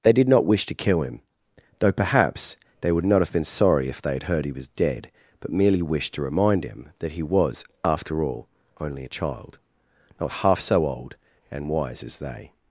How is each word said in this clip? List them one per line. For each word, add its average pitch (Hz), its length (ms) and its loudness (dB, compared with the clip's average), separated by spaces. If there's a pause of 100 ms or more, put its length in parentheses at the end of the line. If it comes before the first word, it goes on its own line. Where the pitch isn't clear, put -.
They 117 100 6
did 127 140 6
not 131 180 4
wish 101 220 2
to - 60 -6
kill 90 280 0
him 62 200 -8 (600)
though, 98 100 6
perhaps, - 640 2 (260)
they 85 100 0
would 85 140 2
not 98 160 4
have 85 120 -2
been 85 100 0
sorry 76 460 2
if - 120 -10
they 69 120 -2
had 67 100 -6
heard 80 220 -2
he 71 60 -4
was 65 180 -12
dead 69 420 -2 (300)
but - 100 -10
merely 98 300 2
wished 78 320 -4
to 76 80 -6
remind 90 420 2
him 60 260 -14 (100)
that 80 140 -6
he 82 100 -6
was 78 420 0 (180)
after 80 400 -2
all 60 240 -6 (320)
only 69 240 -8
a 64 60 -14
child, - 480 -8 (600)
not 76 120 -4
half 95 300 2
so 87 240 2
old 64 300 -8 (340)
and 73 180 -8
wise 73 360 -4
as 60 160 -10
they. 60 320 -12 (180)